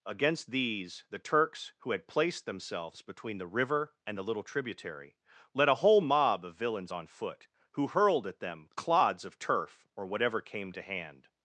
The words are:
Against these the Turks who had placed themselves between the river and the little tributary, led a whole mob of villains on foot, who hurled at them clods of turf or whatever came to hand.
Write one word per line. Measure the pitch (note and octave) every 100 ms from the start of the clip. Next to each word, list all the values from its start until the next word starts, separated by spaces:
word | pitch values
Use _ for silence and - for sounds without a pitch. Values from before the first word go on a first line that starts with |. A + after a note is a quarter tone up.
Against | - G#2 C#3+ E3 -
these | C3 B2 G#2 F2+ - _
the | G2+
Turks | - D#3 D#3 - - _
who | C3
had | G2 -
placed | D3+ E3+ - -
themselves | F#2+ - F#2+ E2 -
between | - G2 A#2 G2+
the | F2
river | G#2+ B2+ D3 D3 _ -
and | G2+
the |
little | G2 G#2+
tributary, | - C#3+ B2 F2+ F2+ D2 C#2+ _ _ - _
led | B2+ C#3+
a | C3+
whole | F#3 G#3+
mob | D3+ C#3+ C3+ G2
of | F2
villains | E2 A#2 G#2+ F2+
on | F2 E2
foot, | - G2+ - - _ _
who | - C#3
hurled | F#3 G#3 D#3 G2
at | -
them | F#2 E2 D#2 -
clods | - E3 A#2 F#2
of | F#2+ _
turf | - A#2 D#2+ - _ -
or | F#2+
whatever | G#2 A#2+ A2
came | - G#2+ F#2+
to | F2
hand. | F#2 F#2+ D#2+ C#2 _ _